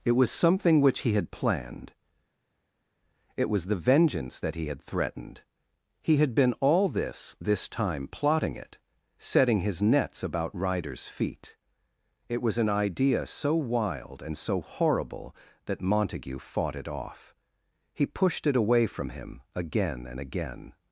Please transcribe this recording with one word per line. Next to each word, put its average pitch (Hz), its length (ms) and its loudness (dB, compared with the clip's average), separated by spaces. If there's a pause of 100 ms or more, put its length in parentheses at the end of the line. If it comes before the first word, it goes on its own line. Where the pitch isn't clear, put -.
It 120 80 2
was 123 200 4
something 170 500 4
which 135 200 4
he 117 120 2
had 101 160 2
planned! 69 640 -4 (1400)
It 104 140 0
was 95 160 0
the 95 160 -2
vengeance 123 580 2
that 80 160 -4
he 80 120 -4
had 73 140 -6
threatened! 62 640 -6 (580)
He 156 160 2
had 135 180 2
been 127 200 4
all 170 340 2
this 78 500 -4
this 101 300 0
time 82 380 -4
plotting 143 480 0
it, - 240 -16 (400)
setting 120 420 4
his 95 220 0
nets 113 400 2
about 82 320 -2
Ryder's 87 520 -4
feet! - 480 -6 (720)
It 120 140 -4
was 110 160 0
an 110 120 2
idea 104 580 0
so - 260 -4
wild 104 720 -4
and 78 120 -4
so 92 260 -2
horrible 71 760 -2 (320)
that 98 140 -4
Montague 92 580 0
fought 78 360 -4
it 69 120 -8
off. 65 480 -10 (580)
He 143 140 -2
pushed - 400 0
it 131 100 2
away 117 300 4
from 67 240 -6
him, 58 320 -12 (120)
again 80 520 -2
and 62 120 -8
again. 69 540 -8 (200)